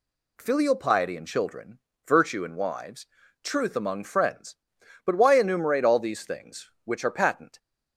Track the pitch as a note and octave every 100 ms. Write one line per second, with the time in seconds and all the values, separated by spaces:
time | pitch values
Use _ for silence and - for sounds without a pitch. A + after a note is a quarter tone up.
0 | _ _ _ _ - C#4+ D4 C4 C#3 G#2
1 | F2+ E2+ D#2+ C3 F#2 B1 A1 A#2 _ _
2 | - D#3 D#3 G#2+ E2 E2 G2 C2 C#2 A#2+
3 | - _ _ _ - C#4+ A#3 B2 G2+ G2
4 | G2+ F#3+ C#3+ - - - _ _ _ -
5 | - F3+ B3+ C#4 G3 F#3 D#3 C#3+ A#2+ A#2+
6 | A2 G#2+ - F2+ - - - _ - A#2
7 | B2 - F3+ - D#2+ _ _ _ _